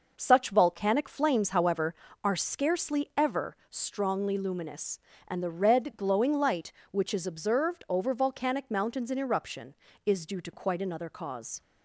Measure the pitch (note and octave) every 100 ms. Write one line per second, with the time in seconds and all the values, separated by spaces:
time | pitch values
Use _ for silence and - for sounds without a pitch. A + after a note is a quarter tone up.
0 | _ - - B3+ - G3+ F3 - G#3 B3+
1 | - - D4+ B3 G3+ F#3+ F3 E3 D#3+ -
2 | - - G3+ F#3 - - C#4+ F4 - D4
3 | C#4+ - D4+ F3 - - _ - - -
4 | G3 F#3+ G3+ G3 F#3+ F3+ D#3+ C#3+ - -
5 | _ - - F3+ F3 E3 G3+ B3+ B3 -
6 | G3 G3 C4 D4 C#4+ F3+ - _ - G3
7 | F#3 G3 F3 D#3+ G#3 B3 D#4+ F4 - F3+
8 | G#3+ A#3+ C4+ - B3+ C4+ C#4 G3+ A3 C4
9 | A#3 C4 C4+ F#3+ - - B2 - - _
10 | - G3 D#3 F#3+ E3+ - G3 F3 F#3+ D#3+
11 | E3 - D#3+ B2+ A2+ - _ _